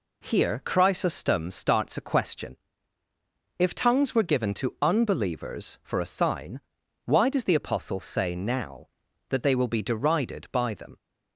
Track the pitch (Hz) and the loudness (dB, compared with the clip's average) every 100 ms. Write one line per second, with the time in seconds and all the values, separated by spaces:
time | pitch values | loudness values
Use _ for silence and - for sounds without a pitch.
0 | _ _ - 214 98 110 - 185 190 185 | _ _ -2 2 2 -2 -2 2 2 2
1 | 180 - - 95 80 - - 113 - - | 0 0 0 0 0 -2 2 0 0 -6
2 | - 135 - - 123 127 _ _ _ _ | 0 0 0 -6 -10 -12 _ _ _ _
3 | _ _ _ _ _ - 175 - 240 254 | _ _ _ _ _ -2 -2 2 2 2
4 | 285 233 185 139 107 101 127 - 151 208 | 2 0 2 0 0 0 -4 0 2 2
5 | 226 165 98 78 69 64 - - - 95 | 2 2 0 -2 -6 -6 -8 -10 -4 -2
6 | 87 - 170 78 69 127 _ _ _ _ | -2 0 0 0 -8 -12 _ _ _ _
7 | - 151 247 262 - 156 - 101 - 95 | 2 4 4 2 2 0 0 -4 -2 -4
8 | - - 95 87 101 127 76 65 - _ | -2 0 0 -2 -2 -2 -6 -12 -20 _
9 | _ _ _ 131 143 127 123 113 101 110 | _ _ _ 0 2 2 2 0 -2 0
10 | 143 160 107 73 - 123 120 101 - - | 2 0 -2 -8 -4 -2 -2 -6 -12 -18
11 | _ _ _ | _ _ _